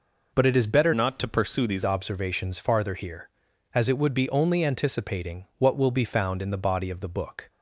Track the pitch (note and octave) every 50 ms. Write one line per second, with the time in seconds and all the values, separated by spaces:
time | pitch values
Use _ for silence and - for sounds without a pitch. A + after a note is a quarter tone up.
0 | _ _ _ _ _ _ _ C3+ B2+ C3 B2+ C3 A2+ G#2 A2+ C#3+ D#3 E3+ D#3 A2+
1 | A#2 C3 - - - A#2 - A#2 G#2+ - - - B2 A2 G2 F#2+ G#2+ G2 G2 F#2+
2 | - - G2+ F#2 G2 F#2 F2+ - F#2+ F#2 F#2 - - - A#2 A2 G#2 G2+ F#2 -
3 | - F2 E2 D#2+ - _ _ _ _ _ _ _ _ _ - B2+ A2+ A#2 C3 C3+
4 | D3 D3 B2 B2+ C3 - - C#3 D#3 F3 F3 F3 E3+ C#3+ C3 - - C3+ - -
5 | G#2+ - G#2 F2+ E2+ F2 E2+ F2+ F#2 _ _ _ B2+ C3 - C3+ C3+ C3 A#2+ C3
6 | A#2+ - - A2+ G2 F#2+ F#2 F#2 F#2+ G2 G2+ F#2 F#2 G2 F#2 F#2 F#2 F#2 F2+ F2
7 | G2 F2 F2 G2+ E2 - - - - - _ _